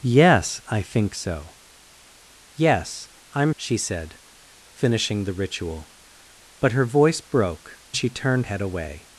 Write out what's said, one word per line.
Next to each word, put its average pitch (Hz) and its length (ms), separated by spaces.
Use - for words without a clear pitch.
"Yes, 131 580
I 110 100
think 104 320
so. 82 380
Yes, 143 540
I'm," 147 200
she - 220
said, 82 400
finishing 110 500
the 98 80
ritual; 85 560
but 120 140
her 131 100
voice 147 380
broke, - 580
she - 140
turned 127 380
head 101 200
away. 82 460